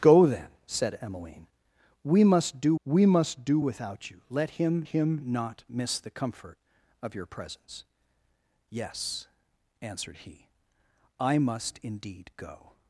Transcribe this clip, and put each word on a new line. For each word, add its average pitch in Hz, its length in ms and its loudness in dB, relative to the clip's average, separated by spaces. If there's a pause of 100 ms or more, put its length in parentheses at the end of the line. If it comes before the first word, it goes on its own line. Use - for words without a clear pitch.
'Go 165 240 10
then,' 117 240 -2 (160)
said - 340 -6
Emmeline 87 480 -12 (560)
'we 180 200 4
must 175 360 4
do 151 260 2
we 175 200 4
must 165 380 2
do 143 160 2
without 117 520 -6
you. 90 180 -20
Let 147 220 -4
him 165 340 -2
him 156 400 -2
not 120 440 -6
miss 120 300 -6
the - 120 -14
comfort 107 460 -10 (460)
of 110 100 -10
your 92 140 -10
presence.' - 580 -16 (840)
'Yes,' - 560 -12 (540)
answered 95 360 -12
he, - 320 -20 (680)
'I 135 200 0
must 117 440 -4
indeed 101 540 -12
go.' 76 360 -18 (160)